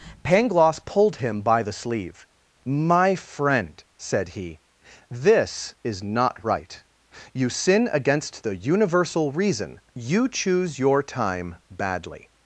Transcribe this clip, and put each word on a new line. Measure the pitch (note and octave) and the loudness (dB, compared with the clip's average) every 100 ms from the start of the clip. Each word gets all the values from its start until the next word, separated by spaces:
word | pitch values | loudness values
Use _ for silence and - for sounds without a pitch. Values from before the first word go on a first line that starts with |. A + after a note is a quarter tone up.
| - - | -20 -10
Pangloss | - F#3 A#3+ F3 D#3+ D3+ | 2 2 4 4 4 2
pulled | - G3+ G#3+ - | -2 2 2 2
him | B2 G#2 | -4 -2
by | A2 A2+ | 2 2
the | G#2 | 2
sleeve. | - A#2+ A2+ F2 - - _ _ _ | -6 -4 -4 -4 -12 -20 _ _ _
"My | B2 C#3+ E3 F3 F#3+ | -4 -2 2 4 4
friend," | F3+ - - C#3+ C3 E2+ D#2 _ _ | 0 -6 -2 0 2 -2 -12 _ _
said | - A2+ F#2 | -4 -4 -4
he, | G#2+ F2 D#2+ _ _ - - _ | -8 -12 -14 _ _ -20 -20 _
"this | B2 D#3 A3 G#2 - - - | 0 4 4 2 -6 -14 -8
is | A#2+ F#2+ | -8 -6
not | G2+ A2+ B2 - | -4 0 0 -2
right. | A2 F2+ D#2+ - _ _ _ - - | -2 -2 -4 -20 _ _ _ -20 -14
You | B2+ B2+ | -4 -2
sin | - - G3+ A#3+ | 0 2 4 2
against | D3 C3 D3 - - | 0 2 0 -2 -8
the | A2 | -6
universal | F#2+ G2+ F#3+ G#3 F3+ F3 E3+ D3+ | -4 -2 0 2 2 0 -2 -2
reason; | C#3+ G3+ A2+ D#2 B1+ _ | 0 0 0 -6 -10 _
you | B2 A#2 G3 B3+ | -12 -2 0 0
choose | - F#3+ F3+ F3+ C3+ | -2 0 0 -2 0
your | C3 C#3 | 2 2
time | C3+ C3 G#2 F2+ F2 E2+ _ | 0 -4 -2 -2 -8 -12 _
badly." | F#2 G2 F2+ E2+ D2+ - _ | -6 -4 -4 -8 -16 -20 _